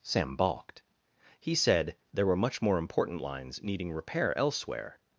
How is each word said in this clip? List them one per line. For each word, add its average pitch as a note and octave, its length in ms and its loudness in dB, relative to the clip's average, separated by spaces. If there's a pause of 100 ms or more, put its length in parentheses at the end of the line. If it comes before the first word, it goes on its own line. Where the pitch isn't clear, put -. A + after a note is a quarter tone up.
Sam C#2+ 320 0
balked. - 460 -2 (580)
He E3 140 -4
said E2+ 420 4 (160)
there G2+ 140 2
were F#2 100 4
much - 240 0
more G2+ 200 4
important E2 420 -2
lines C2+ 420 -8
needing F#2 300 -4
repair E2+ 460 -2
elsewhere. G2+ 640 -4 (180)